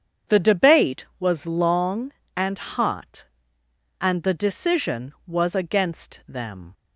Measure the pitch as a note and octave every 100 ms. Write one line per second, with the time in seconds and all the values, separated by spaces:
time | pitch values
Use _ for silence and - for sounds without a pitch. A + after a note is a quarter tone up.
0 | _ _ _ G#3 F3+ F#3+ C4+ D#4+ D#3+ C3
1 | - _ F3+ E3 E3 E3 E3+ F3 F3+ G#3
2 | C4 _ _ - F#3+ G3 - - G3+ F#2
3 | - - _ _ _ _ _ _ _ _
4 | F#3 F3+ F#3+ F3 G3+ - E4+ E4+ - A#2+
5 | B2+ _ - E3+ F3 F#3+ F3 G3+ F3+ D#3+
6 | - - - C3 A2+ F#2+ F2 - _